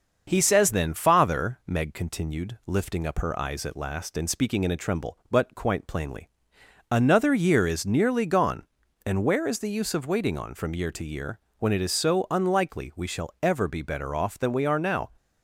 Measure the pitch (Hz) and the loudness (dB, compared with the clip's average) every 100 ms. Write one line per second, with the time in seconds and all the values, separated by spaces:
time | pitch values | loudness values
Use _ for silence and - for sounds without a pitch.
0 | _ _ - 185 - 202 208 104 82 76 | _ _ -2 2 6 6 6 4 0 2
1 | 160 175 117 73 92 127 - 87 78 - | 4 6 4 2 -2 -4 -4 -2 -2 -6
2 | 85 - 80 78 92 117 - 95 - 90 | -8 -4 -4 -4 -6 -10 -2 -2 -2 -4
3 | 80 - 85 - 69 73 73 - 69 76 | -2 -2 -2 -4 -4 -6 -8 -6 -6 -6
4 | - 80 78 - 117 107 90 85 - 87 | -6 -4 -4 0 0 2 0 0 -2 -2
5 | 76 - _ 123 - - 117 95 - 87 | -4 -12 _ 0 0 -4 -2 -2 -4 -6
6 | 73 58 - _ _ _ - _ _ 120 | -6 -8 -16 _ _ _ -20 _ _ 4
7 | 127 196 294 262 175 143 85 82 98 123 | 6 6 4 2 4 4 4 0 0 2
8 | 233 240 196 190 117 62 - _ _ _ | 2 0 2 2 2 -2 -12 _ _ _
9 | - 98 113 226 330 226 208 202 - 170 | -4 0 0 0 -2 -4 -4 -4 -2 -4
10 | 135 202 131 73 55 65 82 85 85 - | -2 -2 0 -4 -8 -6 -6 -2 -4 -4
11 | 80 73 71 110 _ _ 110 98 92 - | -8 -6 -8 -10 _ _ 0 2 0 0
12 | 160 185 - 175 185 190 185 - 67 - | 0 0 0 0 2 0 0 -6 -10 -8
13 | 90 - 85 _ 175 156 90 80 73 71 | -6 -6 -8 _ 0 2 -2 -2 -4 -4
14 | 69 76 98 - 127 127 143 151 180 156 | -2 -2 -2 -2 -2 0 0 0 0 -4
15 | - _ _ _ | -6 _ _ _